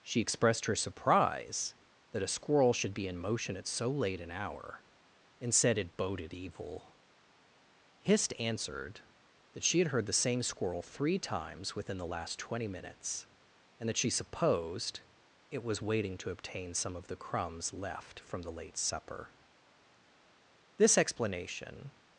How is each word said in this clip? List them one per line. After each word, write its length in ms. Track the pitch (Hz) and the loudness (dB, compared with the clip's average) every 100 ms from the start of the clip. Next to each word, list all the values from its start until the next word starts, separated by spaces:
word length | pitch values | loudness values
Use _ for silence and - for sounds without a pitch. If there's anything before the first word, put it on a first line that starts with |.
She 200 | - 117 | 2 0
expressed 440 | 104 - 117 113 | 2 4 4 4
her 100 | - | 0
surprise 1000 | 101 98 - - 185 127 71 57 - - - - _ _ | 0 -2 0 4 6 6 2 -6 -6 -6 -10 -20 _ _
that 120 | 107 | -4
a 40 | 95 | -2
squirrel 460 | - - 147 127 | -2 4 6 8
should 200 | 117 95 | 6 0
be 140 | 98 95 | -2 -4
in 100 | 90 | -2
motion 380 | 92 117 - | 0 0 0
at 120 | 95 - | -4 -4
so 220 | - 117 | -2 0
late 300 | 143 101 90 | 2 0 -2
an 120 | 85 | -6
hour, 500 | 87 98 73 - - - - - _ _ _ | -6 -4 -6 -10 -14 -18 -20 -20 _ _ _
and 140 | 120 | 2
said 240 | - 131 104 | 4 6 4
it 200 | 90 - | 0 -2
boded 360 | 95 95 80 | -2 0 -4
evil. 640 | 90 90 - 82 85 - - _ - _ _ _ _ _ _ - _ | -8 -8 -8 -8 -10 -12 -20 _ -20 _ _ _ _ _ _ -20 _
Hist 340 | - 214 - - | 4 4 4 0
answered 640 | 113 110 - 67 69 107 - - _ _ _ | -2 -2 -4 -6 -8 -12 -20 -20 _ _ _
that 100 | - | -2
she 160 | - 160 | 2 4
had 80 | 175 | 4
heard 180 | 123 | 2
the 80 | 104 | 2
same 300 | - 127 123 | 2 2 2
squirrel 380 | 117 - 95 87 | -2 -2 -2 -2
three 360 | - - 147 196 | -6 -2 0 0
times 580 | - 90 80 78 95 | -2 -4 -4 -8 -6
within 220 | 107 101 95 | -6 -6 -4
the 80 | |
last 320 | 85 87 85 - | -4 -4 -6 -8
twenty 300 | - 117 110 | -6 -4 -4
minutes, 580 | 90 - - - - - - - _ _ _ | -6 -10 -10 -8 -8 -10 -20 -20 _ _ _
and 80 | 113 | -2
that 80 | 107 | 2
she 120 | - | 2
supposed 920 | - - - 165 92 82 95 - - - - _ _ _ | 0 -4 2 4 4 2 -4 -6 -8 -18 -20 _ _ _
it 120 | 139 | -6
was 180 | 117 101 | -2 -2
waiting 360 | 107 110 98 90 | 2 2 0 -4
to 120 | - | -6
obtain 440 | 87 - 98 90 | -6 -8 -8 -4
some 220 | 85 98 | -4 -4
of 120 | 90 - | -6 -8
the 80 | |
crumbs 580 | 92 - 117 87 82 - | -10 -2 -2 -2 -4 -6
left 460 | 92 92 82 - - | -4 -6 -6 -10 -18
from 220 | - 95 | -8 -6
the 100 | 85 | -6
late 260 | 82 76 - | -8 -8 -4
supper. 540 | - 78 - - - - - _ _ _ _ _ _ _ _ _ _ _ _ - | -2 -4 -6 -10 -10 -18 -20 _ _ _ _ _ _ _ _ _ _ _ _ 6
This 200 | 208 - | 8 8
explanation 960 | 156 - 110 90 90 - - - 139 - _ | 4 2 0 0 -4 -8 -10 -10 -14 -16 _